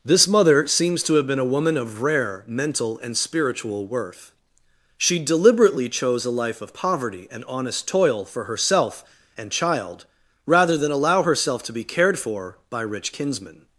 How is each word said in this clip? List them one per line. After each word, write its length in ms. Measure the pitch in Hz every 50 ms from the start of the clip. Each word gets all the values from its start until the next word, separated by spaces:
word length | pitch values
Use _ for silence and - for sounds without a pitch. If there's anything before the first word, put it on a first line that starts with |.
| _
This 240 | 120 165 185 -
mother 380 | 180 202 208 196 160 143 143 143
seems 380 | 143 - - 170 175 175 160 -
to 100 | - 160
have 140 | 151 139
been 100 | 131 139
a 160 | 135 127 127 131
woman 240 | 143 156 160 160
of 240 | 139 120 113 107 107
rare 420 | 123 147 156 143 120 104 95 92 104
mental 500 | 117 117 123 143 156 139 - 123 110 113 - 123
and 120 | 120 117
spiritual 720 | - - - - 160 151 127 117 - - 110 104 101 101
worth. 460 | 95 123 123 104 90 87 - - - _ _ _ _ _ _ _ _ _ _ _ _ _
She 220 | _ - - 180 170
deliberately 680 | 151 147 165 160 180 233 240 220 233 - 139 135 127 120
chose 360 | - - 143 127 123 120 110
a 60 | 123
life 280 | 120 120 117 117 110 -
of 160 | 107 -
poverty 540 | - - - 185 185 147 127 113 95 90 92 -
and 100 | 127 110 127 -
honest 400 | 127 131 131 120 107 - - -
toil 360 | - 190 190 151 117 104 95
for 200 | - - 123 104
herself 580 | - 113 101 - - 190 185 131 104 - - - _ _ _ _ _ _
and 140 | - 110 101
child, 560 | - - 165 175 165 127 98 87 87 87 - _ _ _ _ _ _ _ _
rather 300 | 143 160 175 185 170 165
than 160 | 151 143 147
allow 300 | 147 139 143 165 180 190
herself 420 | 165 170 147 - - 151 127 117 -
to 80 | -
be 120 | 113 117 110
cared 340 | - - 170 170 196 190 151
for 400 | - 117 107 101 92 90 - _ _ _
by 140 | 123 117
rich 320 | 113 107 104 98 - -
kinsmen. 540 | - - 147 143 131 98 95 87 78 - _ _ _